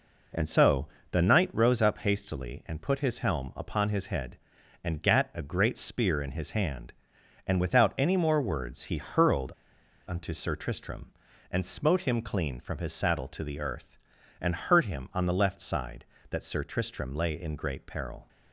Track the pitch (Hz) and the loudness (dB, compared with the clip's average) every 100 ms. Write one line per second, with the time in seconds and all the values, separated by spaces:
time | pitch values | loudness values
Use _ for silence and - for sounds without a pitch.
0 | _ _ _ - 80 - 127 69 - - | _ _ _ -4 0 6 6 4 -2 -14
1 | _ 90 87 143 185 113 117 120 107 - | _ 2 6 6 4 2 2 4 2 2
2 | 104 98 - 69 60 65 - 78 - 139 | -2 -2 -4 -8 -8 -10 -8 -6 -2 0
3 | 135 - 117 78 65 - - 107 104 101 | 0 0 0 0 -4 -8 -4 -2 0 0
4 | - 80 62 64 _ _ _ - 85 78 | -2 -4 -4 -12 _ _ _ -8 -4 0
5 | 101 117 - - 71 90 110 - - - | 4 2 2 -6 -4 2 2 2 -4 0
6 | 107 76 69 71 76 110 87 64 57 - | 2 2 -2 -4 -4 -2 -2 -4 -12 -18
7 | _ _ _ _ - 92 87 127 107 - | _ _ _ _ -2 2 4 6 4 4
8 | 151 185 160 156 117 73 62 65 - 78 | 2 2 2 2 2 -2 -2 -8 -4 -4
9 | - - 165 73 67 - _ _ _ _ | 0 4 4 4 -2 -10 _ _ _ _
10 | - 87 - 82 - 76 - 113 - 57 | -6 -6 -4 -4 -2 -2 -4 -6 -8 -10
11 | - _ _ - - 92 90 - 147 180 | -12 _ _ -20 -4 -2 0 2 2 2
12 | - 120 113 101 78 62 - 76 82 - | 2 -2 -2 -2 -2 -4 -6 -4 -4 0
13 | 95 78 67 - 73 73 73 58 - _ | 0 0 -4 -6 -6 -4 -6 -6 -12 _
14 | _ _ - _ 87 85 - 175 117 73 | _ _ -20 _ -2 -2 4 4 4 -6
15 | 65 92 90 92 98 - - 80 60 57 | -4 0 0 2 2 0 -4 -2 -4 -12
16 | - _ - 80 - 76 73 - 110 - | -18 _ -6 -6 -2 -4 -2 -4 -4 -6
17 | 67 71 85 76 85 76 73 67 - 80 | -4 0 0 -2 -4 -4 -4 -6 -6 -6
18 | 62 53 - _ _ | -6 -8 -16 _ _